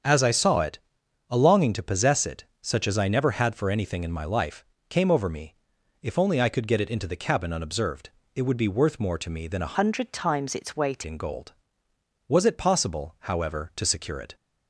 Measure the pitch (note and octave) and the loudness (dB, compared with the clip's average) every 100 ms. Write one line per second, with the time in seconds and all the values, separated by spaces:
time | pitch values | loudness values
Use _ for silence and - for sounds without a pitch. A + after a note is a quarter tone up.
0 | C#3 D3 B2 A#2 G3 A#2+ D2+ - _ _ | 4 4 4 4 2 2 0 -6 _ _
1 | _ _ _ B2 D3 G3+ C#3 G2 - F#2+ | _ _ _ 4 6 6 4 0 -2 2
2 | B2 C#3+ - B1+ - _ - A#2 - G#2 | 2 2 -2 -8 -18 _ -4 -2 0 0
3 | G2 A2+ D3+ - A#2+ - G2 G#2+ G2 F2+ | 2 2 2 2 -2 0 -2 -2 -2 -4
4 | E2+ E2 D2+ A2+ D#2+ - _ _ _ F3 | -4 -4 -2 -2 -2 -6 _ _ _ 0
5 | F#3 D#3 F#2+ D#2 D2+ _ _ _ _ _ | 4 4 2 -4 -10 _ _ _ _ _
6 | B2+ - G3 D3 A#2+ - A2 A2 G2+ A2+ | -4 0 2 2 2 0 0 0 0 -2
7 | F2 F2 - C#3 F2 E2 D#2 A2+ G2 C2+ | -4 -6 -2 -2 -2 -6 -4 -2 -2 -4
8 | - _ _ - B2+ A#2+ G#2+ F#2+ D3+ - | -16 _ _ -4 -2 2 0 4 2 2
9 | G2+ E2+ - D#2+ E2 F#2 E2 - G#3 A3 | -2 -2 -4 -8 -4 -4 -2 0 0 0
10 | A#3+ - F3 C#3+ C#3 - - - C#3+ C3 | -6 -4 -2 0 -2 -8 -8 -4 -4 -4
11 | D#2+ D#2 D#2 B1+ - _ _ _ _ _ | -8 -6 -6 -8 -12 _ _ _ _ _
12 | _ _ _ D3+ G3 - F3 F3+ G#2 D#2+ | _ _ _ 4 4 2 0 2 0 -4
13 | D2 _ - F2 D#2+ D2+ D#2 - E2+ D#2+ | -8 _ -4 -2 -2 -4 -8 -4 -4 -4
14 | - C#2 A1+ - _ _ | -6 -8 -10 -18 _ _